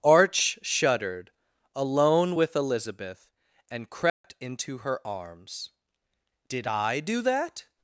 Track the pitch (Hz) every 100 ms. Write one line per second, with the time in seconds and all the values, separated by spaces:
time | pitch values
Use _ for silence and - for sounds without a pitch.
0 | 147 160 190 - - - - - 151 120
1 | 98 90 90 _ _ _ _ 139 135 139
2 | 151 165 180 170 160 151 139 117 110 98
3 | 95 92 _ _ _ _ _ 120 113 -
4 | 170 _ _ - 127 127 - 131 139 131
5 | 107 98 87 85 90 - - _ _ _
6 | _ _ _ _ _ 127 117 107 107 135
7 | 156 233 247 262 330 - - _